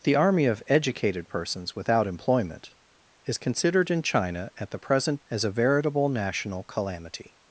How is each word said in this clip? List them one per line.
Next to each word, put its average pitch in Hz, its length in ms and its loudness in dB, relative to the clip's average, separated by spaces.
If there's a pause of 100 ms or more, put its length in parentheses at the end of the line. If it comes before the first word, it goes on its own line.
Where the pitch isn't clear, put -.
The 139 120 4
army 165 300 4
of 113 220 0
educated 120 600 2
persons 87 460 -6
without 110 320 2
employment 92 680 -2 (500)
is 123 120 -4
considered 175 540 0
in 170 100 2
China 92 560 -2
at - 140 -8
the - 80 -8
present 139 500 0
as 110 120 -2
a 110 80 0
veritable 143 600 2
national 98 540 -4
calamity. 90 720 -8 (140)